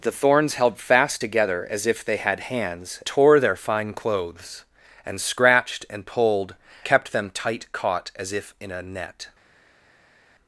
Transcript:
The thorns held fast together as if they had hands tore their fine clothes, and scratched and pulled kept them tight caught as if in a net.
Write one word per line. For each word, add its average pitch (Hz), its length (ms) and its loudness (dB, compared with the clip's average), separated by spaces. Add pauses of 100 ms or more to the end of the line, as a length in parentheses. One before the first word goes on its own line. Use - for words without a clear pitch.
The 117 100 0
thorns 143 440 4
held 123 240 0
fast 127 420 2
together 104 500 -2
as 104 180 -4
if 113 180 -2
they 107 140 -2
had 98 220 -2
hands 90 640 -8
tore 147 340 6
their 110 180 2
fine 107 380 -4
clothes, 90 720 -6 (420)
and 98 140 -10
scratched - 680 2
and 104 180 -12
pulled 104 500 0 (280)
kept - 260 2
them 101 200 -2
tight - 420 -6
caught 92 420 -2
as 95 160 -8
if 101 300 -8
in 98 100 -12
a 90 100 -8
net. 90 480 -12 (1200)